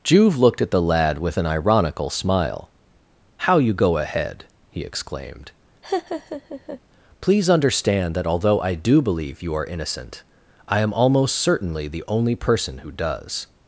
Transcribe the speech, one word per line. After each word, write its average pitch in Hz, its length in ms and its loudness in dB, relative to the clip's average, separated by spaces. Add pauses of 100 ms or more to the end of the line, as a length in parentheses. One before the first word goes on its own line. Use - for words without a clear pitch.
Juve 190 340 6
looked 123 240 4
at - 100 0
the 95 100 4
lad 80 380 2
with 82 180 -2
an 87 80 0
ironical 80 640 0
smile. 85 640 -4 (680)
"How 185 200 2
you 120 160 2
go 90 240 2
ahead!" 76 480 -6 (240)
he - 120 -8
exclaimed. - 720 -10 (1700)
"Please 196 280 2
understand 110 680 2
that 90 120 -2
although 90 340 2
I 92 140 -2
do 107 260 4
believe 82 420 -2
you 82 120 -4
are 76 120 -4
innocent, 73 580 -10 (440)
I 101 120 0
am 107 140 0
almost 135 420 2
certainly 82 520 -2
the 80 200 -8
only 117 280 0
person 90 420 -2
who 73 120 -14
does. 69 560 -6 (220)